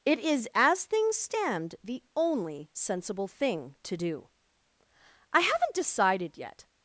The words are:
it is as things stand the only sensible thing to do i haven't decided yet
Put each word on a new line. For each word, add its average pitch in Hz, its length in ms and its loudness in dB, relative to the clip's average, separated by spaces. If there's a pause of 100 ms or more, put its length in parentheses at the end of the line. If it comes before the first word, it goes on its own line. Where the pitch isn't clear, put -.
it 285 160 4
is 277 340 0
as 285 320 4
things 440 320 2
stand 214 640 -2
the 240 200 -8 (120)
only 185 560 -2
sensible 190 560 -6
thing 165 560 -4
to 180 140 -6
do 165 320 -6 (1040)
i 330 80 6
haven't 605 340 2
decided - 640 0
yet - 300 -14 (180)